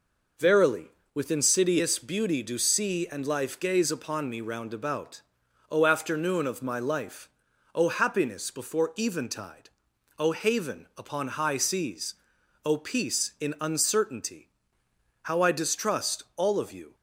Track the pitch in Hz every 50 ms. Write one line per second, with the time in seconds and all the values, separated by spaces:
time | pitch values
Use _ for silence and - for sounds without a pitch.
0 | _ _ _ _ _ _ _ - 147 175 202 202 185 143 110 90 80 - _ _
1 | _ _ _ 147 139 - 165 147 135 - - 185 185 180 180 156 - 160 - -
2 | 123 117 170 208 220 196 160 131 110 104 123 113 - - - - 214 202 185 175
3 | 170 170 147 143 135 139 151 143 139 123 - - - 185 185 185 170 143 156 -
4 | - - 156 151 147 127 117 117 110 110 113 117 117 110 113 110 120 147 143 113
5 | 82 - - - _ _ _ _ _ _ _ _ _ _ - 156 160 156 160 151
6 | - - 165 151 165 180 185 175 147 131 113 - 135 127 120 120 120 135 156 147
7 | 113 90 - - - _ _ _ _ _ _ _ _ _ _ 156 170 160 - -
8 | 226 247 233 202 151 120 98 92 - - - 135 120 - - 160 160 160 - -
9 | 226 233 180 165 123 110 - 113 101 85 78 - _ - _ _ _ _ _ _
10 | _ _ _ - 156 160 160 - - 214 233 233 175 135 98 85 82 _ _ -
11 | 123 - 147 143 139 127 113 143 156 151 143 127 - - 190 190 170 117 87 -
12 | - - - _ _ _ _ _ _ _ _ _ _ 151 151 147 151 - - 254
13 | 190 123 - - - - _ _ 151 147 147 - 156 156 160 147 - - - 214
14 | 208 - 131 107 - - 90 78 - _ _ _ _ _ _ _ _ _ _ _
15 | _ _ _ _ _ - 160 175 180 175 160 143 160 139 - - - 214 190 127
16 | - - - - - _ _ - 180 208 208 190 - 90 92 92 80 73 _ _